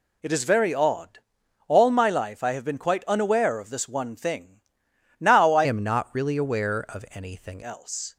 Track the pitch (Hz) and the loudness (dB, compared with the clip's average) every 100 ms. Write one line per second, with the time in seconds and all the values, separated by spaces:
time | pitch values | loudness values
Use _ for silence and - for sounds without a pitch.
0 | _ _ 151 151 127 214 214 135 151 - | _ _ -4 -4 2 2 2 2 0 0
1 | 85 - _ _ _ _ - 160 247 240 | -10 -20 _ _ _ _ 2 6 6 4
2 | 226 165 107 107 127 131 127 143 175 190 | 2 0 -4 -4 -2 -2 -6 -4 -2 -2
3 | - 208 202 226 208 113 101 127 - 131 | -2 -2 2 2 2 -2 -6 -8 -6 -6
4 | 123 110 170 143 90 98 _ _ _ _ | -6 -6 -6 -6 -12 _ _ _ _ _
5 | _ _ 170 233 165 156 156 107 104 117 | _ _ 4 6 6 4 2 0 -2 -2
6 | - 131 139 147 139 113 104 107 - 98 | -2 -4 -4 -2 -2 -2 -2 -4 -6 -14
7 | - 98 92 92 - 92 120 - - - | -14 -14 -12 -12 -14 -14 -14 -14 -12 -12
8 | - | -10